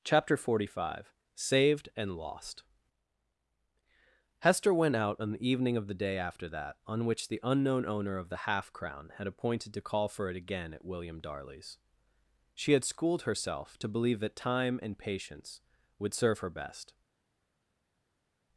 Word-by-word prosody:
CHAPTER 155 -1 +6
forty 110 -6 0
five - - -5 0.2
SAVED 145 +3 +5
AND 100 -5 -4
LOST 80 - -9 1.8
Hester 185 +4 +7
went 165 -5 +5
out 105 -2 +1
on 110 -1 -2
the 120 +3 -1
evening 125 -2 +3
of 105 -3 -3
the 105 - -5
day 95 0 -1
after 90 -2 -5
that - - -7
on 110 +1 -1
which 115 -1 0
the 110 - -4
unknown 130 0 +3
owner 100 -2 -2
of 90 -2 -8
the 90 - -6
half - - 0
crown 70 +3 -9
had 100 - -6
appointed 110 +2 -3
to 100 - -4
call 105 0 0
for 105 -1 -4
it - - -7
again 90 -3 -6
at 75 - -17
William 85 -2 -8
Darley's. 70 -3 -11 0.8
She - - +1
had 140 -4 +8
schooled 170 +6 +1
herself - - -3
to - - -4
believe 115 +1 +1
that 110 - -3
time 125 0 +1
and 105 -2 -7
patience 100 -3 -7 0.4
would 105 0 -2
serve 115 -4 +4
her 95 - -4
best. 80 - -11
110 Hz, 160 wpm, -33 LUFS, 95-125 Hz, 1.8 s, had